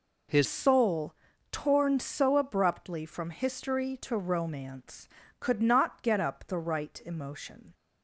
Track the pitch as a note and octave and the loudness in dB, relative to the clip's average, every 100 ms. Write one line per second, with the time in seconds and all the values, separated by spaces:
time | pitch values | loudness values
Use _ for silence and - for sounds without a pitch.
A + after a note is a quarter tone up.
0 | _ _ _ D3 C3+ - C#4 C4 A3 E3 | _ _ _ 2 2 2 4 4 4 0
1 | D#3 _ _ _ _ - D4 C#4+ C#4+ C4+ | -4 _ _ _ _ -4 2 4 4 0
2 | - - C4+ C#4+ C4+ G3 F#3 - - E3 | -2 0 2 2 2 2 2 0 -8 -8
3 | D#3 - E3+ D#3+ C4 - - C4 C4 C4 | -8 -6 -8 -2 -4 -4 -4 -2 -2 -6
4 | - A3 F3+ F3 E3 D3 C3 C3 - - | -4 -4 0 -2 -2 -6 -8 -12 -16 -20
5 | - - - _ - G#3 A3+ B3 D#4+ - | -20 -20 -20 _ -2 2 4 4 4 -2
6 | A#3 G#3 D#3 - - F3 E3 D#3 D3+ - | 0 0 0 -4 -6 -4 -2 -4 -4 -10
7 | - E3 C#3 D3 - - E3+ _ _ _ | -8 -8 -6 -10 -14 -16 -20 _ _ _